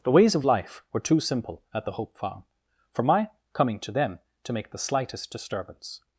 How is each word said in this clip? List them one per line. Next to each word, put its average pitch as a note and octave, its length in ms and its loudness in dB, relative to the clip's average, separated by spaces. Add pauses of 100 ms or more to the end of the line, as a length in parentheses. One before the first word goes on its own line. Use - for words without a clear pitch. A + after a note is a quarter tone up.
The B2+ 80 2
ways G3 220 8
of C#3+ 140 2
life A2+ 360 0 (120)
were A#2 80 -2
too D#3+ 180 4
simple B2 420 -4 (120)
at A2 100 -4
the G2+ 160 -8
Hope - 180 -10
Farm G2 260 -8 (500)
for A#2 100 -2
my G3 240 2 (240)
coming A2+ 280 0
to - 120 -12
them A2 280 -2 (260)
to B2 80 -6
make G#2+ 180 -8
the - 60 -12
slightest - 520 -6
disturbance. - 720 -10 (160)